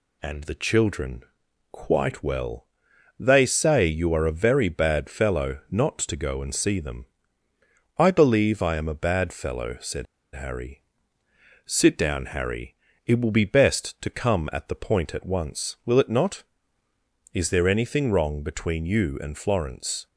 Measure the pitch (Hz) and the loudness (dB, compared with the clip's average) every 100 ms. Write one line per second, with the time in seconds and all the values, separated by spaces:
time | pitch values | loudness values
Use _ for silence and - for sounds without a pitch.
0 | _ _ 76 73 73 73 - 110 110 - | _ _ -8 -8 -8 -6 2 2 2 -2
1 | 65 58 _ _ _ _ _ - - 76 | -8 -10 _ _ _ _ _ -18 0 2
2 | 67 - 73 65 62 58 _ _ _ _ | 2 -4 -4 -4 -6 -10 _ _ _ _
3 | _ _ 113 139 127 - 160 143 85 78 | _ _ 4 4 4 2 2 4 2 2
4 | 85 80 80 80 110 143 98 80 80 76 | 0 2 0 2 2 2 0 0 0 0
5 | - - 110 85 67 67 _ 95 143 - | -4 -2 0 0 -4 -6 _ -2 0 -2
6 | - 76 71 67 67 - 101 98 69 60 | -8 -4 -4 -4 -6 -4 -2 -2 -6 -12
7 | - _ _ _ _ _ _ _ _ - | -16 _ _ _ _ _ _ _ _ 2
8 | 180 180 143 110 107 107 87 80 78 76 | 4 8 6 6 4 2 0 0 -2 -2
9 | 87 92 90 - 73 62 60 64 - - | 0 0 -2 -4 -8 -6 -6 -8 -10 -10
10 | 58 _ _ 65 67 64 64 - _ _ | -10 _ _ -12 -10 -8 -10 -16 _ _
11 | _ _ _ _ _ _ - - 170 - | _ _ _ _ _ _ -6 2 2 4
12 | 78 71 65 73 62 60 60 _ _ _ | -2 -2 -6 -6 -6 -6 -10 _ _ _
13 | - 120 117 110 101 139 110 - - - | -2 0 2 2 2 4 4 2 -10 -10
14 | - - 123 98 76 69 - - - 101 | -10 -2 0 0 -2 -6 -8 -10 -2 -2
15 | 80 - - 92 78 - - - - 123 | 0 -8 -4 -4 -4 -8 -10 -10 2 2
16 | - 113 185 - _ _ _ _ _ _ | 4 0 0 -4 _ _ _ _ _ _
17 | _ _ _ 95 85 92 90 104 120 147 | _ _ _ -4 0 2 4 2 0 -2
18 | 135 95 76 73 73 - 87 82 80 110 | 2 2 0 -4 -8 -6 -4 -4 0 0
19 | 85 67 73 76 - 98 69 62 - - | 0 -2 -8 -6 -2 -2 -2 -8 -10 -10
20 | - | -12